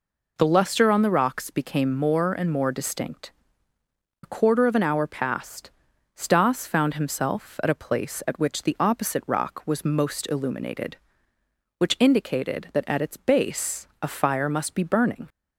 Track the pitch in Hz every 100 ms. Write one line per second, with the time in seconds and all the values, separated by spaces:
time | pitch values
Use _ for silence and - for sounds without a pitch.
0 | _ _ _ - 156 175 196 - 226 208
1 | 214 170 127 - - - - 147 135 131
2 | 151 160 175 - 175 143 131 131 - -
3 | - - - _ _ _ _ _ _ _
4 | _ _ - - 220 226 247 226 165 151
5 | 151 - 131 120 - - - _ _ _
6 | _ - - 175 214 254 - 165 151 147
7 | 147 - 135 - - - - 147 - 120
8 | 101 - - - 151 - - - 190 233
9 | - 143 - 113 62 - - 147 151 151
10 | 147 - - 143 131 - 123 - - -
11 | _ _ _ _ _ _ _ _ 175 -
12 | 262 247 - 131 - - - 147 - 143
13 | 151 - - 269 - - - - - _
14 | 156 - 143 135 143 151 - - 170 214
15 | 240 - 170 _ _